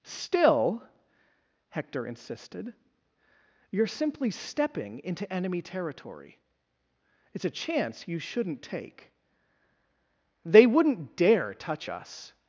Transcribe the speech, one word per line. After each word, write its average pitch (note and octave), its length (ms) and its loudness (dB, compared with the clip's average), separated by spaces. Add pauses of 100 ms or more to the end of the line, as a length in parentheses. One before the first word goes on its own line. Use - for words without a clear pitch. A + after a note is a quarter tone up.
"Still," G#3+ 800 2 (840)
Hector C#3+ 360 -6
insisted, A#2 680 -12 (960)
"you're G#3 180 0
simply D4 440 -4
stepping C3 680 -6
into F#3 320 -8
enemy F3+ 300 -4
territory. A2+ 760 -10 (960)
It's - 120 -8
a D#3+ 60 0
chance A3 560 -4
you E3+ 120 -4
shouldn't F#3 420 -6
take." - 500 -12 (1300)
"They G3+ 220 10
wouldn't A#3+ 500 2
dare E3+ 380 2
touch - 360 -8
us." - 460 -12 (140)